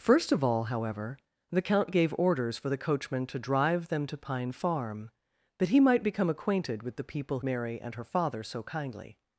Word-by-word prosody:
First 255 +9 +6
of - - +3
all, 115 -3 +3
however, 115 +1 -4 0.3
the 185 +1 +3
Count 200 -1 +2
gave 170 -4 +4
orders 130 -10 +2
for 140 - -5
the 140 - +1
coachman 135 -3 -2
to 135 - -6
drive 145 +7 +1
them 150 -3 -1
to 150 - -8
Pine 130 -3 -4
Farm, 120 - -3 0.5
that 185 - +2
he 275 - +8
might 255 -3 +7
become 205 -3 +1
acquainted 160 - -1
with 125 +2 -8
the - - -6
people 140 -3 -5
Mary 120 -3 -3
and 120 0 -9
her 120 +1 -9
father 155 -8 -1
so 110 +2 -7
kindly. 135 -7 -8
135 Hz, 200 wpm, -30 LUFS, 120-175 Hz, 0.5 s, he